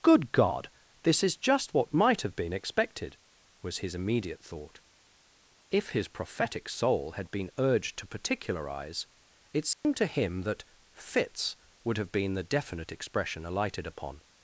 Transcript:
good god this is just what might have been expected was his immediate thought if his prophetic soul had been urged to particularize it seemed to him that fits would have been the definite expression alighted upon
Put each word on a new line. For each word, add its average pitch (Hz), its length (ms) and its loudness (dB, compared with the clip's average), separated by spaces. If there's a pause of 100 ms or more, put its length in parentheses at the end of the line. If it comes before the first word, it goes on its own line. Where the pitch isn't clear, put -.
good 262 280 8
god 85 400 2 (320)
this 160 200 4
is 185 140 2
just - 380 2
what 135 180 2
might 214 300 4
have 101 120 -4
been 85 180 -2
expected - 640 -4 (440)
was 92 240 -6
his 85 80 -4
immediate 95 500 -2
thought 76 360 -14 (920)
if 202 200 0
his 101 180 0
prophetic - 640 -4
soul 92 420 0
had 95 200 -8
been 95 280 -4
urged 131 400 2
to 101 80 -12
particularize 73 1000 -6 (460)
it 156 140 0
seemed - 320 0
to 208 80 2
him 92 380 -2
that 107 200 -4 (300)
fits - 640 -2 (260)
would 113 140 0
have 98 140 -4
been 98 200 0
the 95 120 -2
definite 87 500 -4
expression - 500 -4
alighted 92 420 -2
upon 73 360 -10 (220)